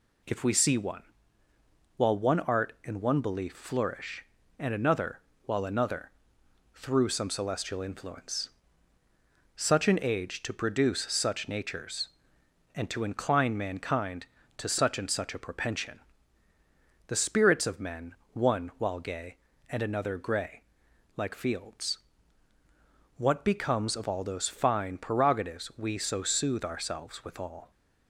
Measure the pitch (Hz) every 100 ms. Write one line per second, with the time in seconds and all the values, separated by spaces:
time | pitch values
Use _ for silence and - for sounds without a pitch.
0 | _ _ - 113 123 110 - 123 98 90
1 | - _ _ _ _ _ _ _ _ -
2 | 120 104 117 170 - 113 113 - - 104
3 | 110 143 110 95 92 - - 127 101 -
4 | - - - _ _ - 131 107 135 156
5 | 87 - _ _ - 104 95 107 120 98
6 | - _ _ _ _ _ _ - - 131
7 | 117 - 101 - 101 95 - 95 95 95
8 | 92 90 - - - _ _ _ _ _
9 | _ _ _ _ _ - - 156 208 190
10 | 131 104 92 - - - 113 104 135 95
11 | - - 117 101 - 104 98 - - -
12 | - _ _ _ _ _ _ - 110 117
13 | 107 101 - 143 127 104 98 95 - 131
14 | 98 90 - _ _ - 101 - 131 -
15 | 98 - 95 - - - 120 107 - -
16 | _ _ _ _ _ _ _ _ _ _
17 | - 113 - 214 214 160 113 90 95 82
18 | 85 - _ 113 123 104 87 - 107 90
19 | 85 85 90 - _ _ - 120 110 104
20 | 101 92 - 107 - - _ _ _ _
21 | _ - 101 - 127 101 104 - - -
22 | _ _ _ _ _ _ _ _ _ _
23 | _ - 123 147 - 202 - 117 107 113
24 | 104 92 95 92 - - 131 110 95 90
25 | - 117 139 120 90 82 - - 110 104
26 | - 101 92 - 143 120 87 82 - 80
27 | 80 - 87 - 87 82 - _ _ _